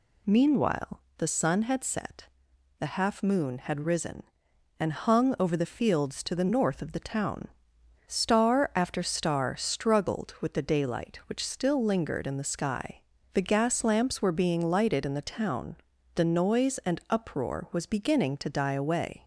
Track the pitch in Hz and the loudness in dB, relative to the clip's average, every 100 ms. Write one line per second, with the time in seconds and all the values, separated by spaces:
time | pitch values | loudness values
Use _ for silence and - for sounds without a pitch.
0 | _ _ - 214 285 254 120 - - - | _ _ 2 6 6 6 4 0 -6 -14
1 | _ - 160 - 165 185 226 262 - - | _ -6 -4 0 2 2 0 -2 -2 -6
2 | - - - _ _ _ _ _ 147 - | -8 -16 -20 _ _ _ _ _ -6 -2
3 | 196 - 196 196 139 123 - 147 151 170 | -2 0 0 2 0 -4 -4 -4 0 -2
4 | - - - _ _ _ _ _ 160 147 | -2 -12 -16 _ _ _ _ _ -4 -2
5 | - 226 262 247 185 165 170 - 233 160 | 4 4 4 2 0 0 -2 0 2 2
6 | 143 - - 175 185 247 170 - 151 156 | 0 -4 -6 -2 0 2 0 -2 -8 -8
7 | - 220 180 - - _ _ _ - _ | -6 -4 -4 -6 -12 _ _ _ -20 _
8 | _ - - 226 226 262 285 185 180 - | _ -6 2 4 6 4 2 0 -2 -2
9 | 175 - 170 143 127 170 - - 226 220 | -4 -2 -2 0 -2 -2 -6 -2 2 2
10 | 165 - - - 160 - 139 151 135 113 | 2 -4 -6 -8 -4 -4 0 0 0 -4
11 | - - - - - - 262 294 220 190 | -8 -16 -12 -8 -8 -2 0 2 2 0
12 | 147 - 139 139 139 - 143 127 - - | 0 -4 -4 -6 -6 -4 -4 -4 -8 -14
13 | _ _ _ - 180 214 240 - 226 214 | _ _ _ -4 2 2 2 0 2 2
14 | 254 - 190 165 180 170 170 180 220 139 | 0 0 0 2 2 2 2 2 2 0
15 | 143 143 - - 214 123 67 156 _ _ | -2 -4 -6 -6 -4 -4 -6 -14 _ _
16 | _ - 165 170 185 233 269 262 185 170 | _ 0 2 2 2 2 0 -2 -4 -4
17 | _ 226 - 147 120 73 - 175 - 208 | _ -2 -2 -6 -4 -6 -6 -8 -4 -2
18 | 208 302 139 139 156 143 139 139 143 165 | 2 2 2 -2 -4 -2 -2 -2 0 -2
19 | - - | -2 -8